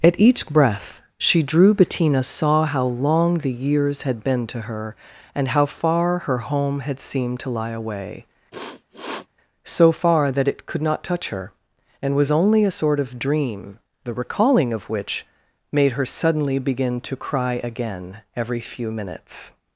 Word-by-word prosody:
At 170 +1 +6
each 240 +4 +6
breath 140 -10 +2 0.2
she 165 - +5
drew 175 +9 +6
Bettina 160 -7 +3
saw 155 +4 +2
how 140 -4 -1
long 155 +7 +2
the 140 -4 -2
years 145 +3 0
had 125 -6 -3
been 125 -3 -1
to 115 +1 -6
her, 110 -1 -8 0.4
and 135 -2 -1
how 145 +2 +3
far 170 +4 0
her 130 -7 -2
home 140 +2 -2
had 140 -1 -6
seemed 125 -2 -3
to 130 - -5
lie 115 -1 -4
away, 110 -4 -8 1.4
so 165 -1 +5
far 160 -5 +2
that 135 +1 0
it - - -2
could - - -5
not 155 0 -1
touch 175 0 -3
her, 95 -3 -8 0.5
and 140 0 -1
was 145 +1 +2
only 210 +7 +4
a 200 - +2
sort 150 -5 +1
of 125 -3 -7
dream, 120 -9 -3 0.3
the 120 - -5
recalling 150 - +2
of 110 - -7
which 105 -2 -4 0.5
made 140 -2 +3
her 135 +2 -1
suddenly 150 -1 +1
begin 130 -2 -2
to 135 - -6
cry 125 -2 -2
again 110 -5 -7 0.2
every 120 0 -3
few 115 -1 -7
minutes. 105 -5 -8
135 Hz, 165 wpm, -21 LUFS, 120-155 Hz, 1.4 s, At